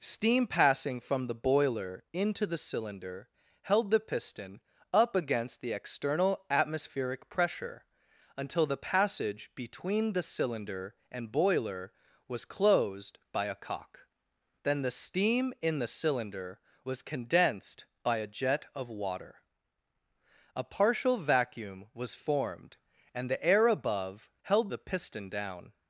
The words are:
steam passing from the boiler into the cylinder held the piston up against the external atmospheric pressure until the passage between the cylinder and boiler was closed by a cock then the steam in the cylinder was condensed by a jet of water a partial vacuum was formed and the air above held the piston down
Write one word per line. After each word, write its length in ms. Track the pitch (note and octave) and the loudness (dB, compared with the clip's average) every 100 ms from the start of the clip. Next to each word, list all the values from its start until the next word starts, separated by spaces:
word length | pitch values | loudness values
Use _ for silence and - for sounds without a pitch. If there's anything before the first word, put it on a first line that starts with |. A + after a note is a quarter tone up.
steam 440 | - - A3 B3 B3 | -2 2 4 4 2
passing 520 | F3 D3 C3+ C#3 B2 | 6 6 6 0 -4
from 280 | - C3+ B2 | -2 -2 -2
the 80 | |
boiler 640 | A2+ C3 C#3 C#3+ A2 F#2+ F#2 _ | 0 4 4 4 0 -6 -10 _
into 360 | A2 G#3 G#3 F#3+ | -4 -2 -2 -2
the 100 | E3 | -2
cylinder 720 | - B2+ A2 G2 F#2 F#2 G#2+ _ _ _ | -2 -2 -6 -8 -10 -10 -14 _ _ _
held 300 | - G#3+ G#3 | 2 2 4
the 80 | G#3+ | 2
piston 600 | - B2 - - F#2+ G2+ _ _ _ | 2 -4 -4 -6 -12 -14 _ _ _
up 240 | G3+ A#3 | 4 4
against 460 | F#3+ C#3 B2 B2 - | 2 0 0 0 -6
the 120 | A#2+ | -4
external 680 | G#2 - - C#3+ D#3 F#3+ F#3+ _ | -4 -2 -2 0 2 2 0 _
atmospheric 800 | C#3 D3+ D#3 - C3+ B2+ C3+ - | 2 2 -2 -4 -4 -4 -4 -6
pressure 560 | - F3 - - - _ _ _ _ _ | 0 0 -2 -10 -10 _ _ _ _ _
until 300 | - C#3 F3 | -10 -2 2
the 160 | D3+ C3+ | 2 0
passage 680 | - F#3 G3+ - A2 G#2 - | 0 2 2 2 -2 -4 -10
between 600 | - A#2+ - F3+ G#3+ A3 | -10 -10 -6 -2 0 0
the 100 | F3+ | 0
cylinder 720 | E3 - C3 A2+ G#2 F#2+ F#2+ _ _ | -2 0 0 -2 -6 -6 -8 _ _
and 200 | B2 A2+ | -10 -2
boiler 600 | C3 F#3+ E3 A2 F#2 F#2+ _ _ _ _ | 2 2 2 0 -6 -10 _ _ _ _
was 180 | A#2+ | -6
closed 760 | - - G#3 F3+ A2 G2 - - _ | -6 2 4 4 2 -4 -12 -14 _
by 140 | G#2 | -2
a 80 | G#2 | -2
cock 540 | G2 - E2+ - - - _ _ _ _ _ | -6 -6 -6 -6 -20 -20 _ _ _ _ _
then 180 | D3 C#3+ | -2 0
the 80 | C3 | 0
steam 640 | - - F#3 G#3 A#3+ C4 - | 0 0 2 2 2 -2 -2
in 160 | E3 D3+ | -2 0
the 100 | A#2+ | 0
cylinder 720 | - D#3+ C3 G#2+ F#2+ F#2 F#2+ _ _ B2+ | 2 2 0 -4 -6 -10 -12 _ _ -4
was 160 | C3 | -4
condensed 840 | - C#3+ A#2+ E3+ E3+ G#2 - - - _ | -4 -8 2 4 4 0 -8 -12 -14 _
by 180 | A#2+ A2+ | -2 0
a 80 | G#2+ | -4
jet 400 | - C3 D3 - | -2 0 0 -2
of 140 | C#3 B2 | -10 -8
water 520 | G#2 G2 F#2 - - _ _ _ _ _ _ _ _ _ _ _ - | -4 -4 -4 -10 -20 _ _ _ _ _ _ _ _ _ _ _ -8
a 80 | |
partial 540 | C3 - G#3+ A#3 B3+ A#3+ | -8 2 2 4 0 0
vacuum 720 | C#3+ B2+ A#2+ - G#2 F#2+ G2 | 4 4 2 -4 -10 -10 -14
was 220 | A#2+ B2 - | -6 -6 -4
formed 640 | - D3 A2+ F2 - - _ _ _ | -2 0 -2 -6 -16 -20 _ _ _
and 160 | B2 B2+ | -8 -4
the 140 | C3 | 0
air 240 | D#3+ G3+ A#3 | 4 4 4
above 640 | F3+ A#2 G2+ F#2+ G2+ - _ | 2 0 -2 -4 -8 -20 _
held 300 | - G#3 G#3 | 2 2 2
the 100 | A#2+ | -6
piston 520 | - F#3 - A2 G2 | -4 -2 -2 -4 -6
down 420 | G#2 G2+ F2+ F2+ _ | -6 -6 -8 -14 _